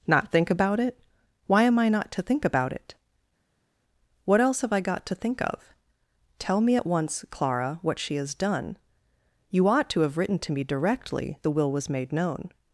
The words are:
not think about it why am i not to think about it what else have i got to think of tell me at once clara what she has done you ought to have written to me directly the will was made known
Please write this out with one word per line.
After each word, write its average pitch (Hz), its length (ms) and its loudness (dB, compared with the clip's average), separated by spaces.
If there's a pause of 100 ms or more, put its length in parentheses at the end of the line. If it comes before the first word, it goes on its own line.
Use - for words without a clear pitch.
not 156 240 2
think 170 180 2
about 196 300 2
it 240 200 -2 (480)
why 202 160 4
am 240 140 4
i 226 120 2
not 214 220 -2
to - 100 -6
think 269 220 -2
about 131 300 0
it - 220 -14 (1300)
what 202 160 4
else 262 200 2
have 233 120 -2
i 196 80 2
got 180 260 -4
to - 80 -6
think 240 260 -4
of - 340 -6 (640)
tell 196 220 0
me 240 160 4
at 247 120 0
once 165 440 -2
clara 131 520 -2
what 160 160 -2
she - 180 -6
has 143 180 -4
done 190 440 -4 (720)
you 185 180 4
ought 269 220 2
to 170 100 0
have 151 180 0
written 190 220 0
to - 120 -6
me 139 120 -2
directly 147 760 -4
the 156 80 0
will 147 220 0
was 143 180 -4
made 131 220 -4
known 170 380 -4 (240)